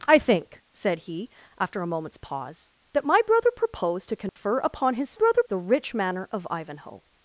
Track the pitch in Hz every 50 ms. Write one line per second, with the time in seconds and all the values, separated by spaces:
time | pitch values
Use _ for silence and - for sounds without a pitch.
0 | - - 311 294 - - 214 165 - _ - - _ _ - - - 202 175 160
1 | - - 165 165 220 - _ - - - _ _ 190 - - 202 175 170 170 160
2 | 160 151 - - - - 147 135 127 123 165 - - - _ _ _ _ - 285
3 | 269 285 320 427 453 - 440 453 - 480 494 - 453 440 - - 196 170 175 185
4 | - - 220 - - 190 _ - - 202 226 262 - - - - 262 254 247 220
5 | 285 - - - 440 453 453 494 466 _ 202 185 175 185 240 302 - - - 226
6 | 190 185 185 185 190 - - 196 175 - - 165 160 143 147 147 - 151 - 95
7 | _ _ _ _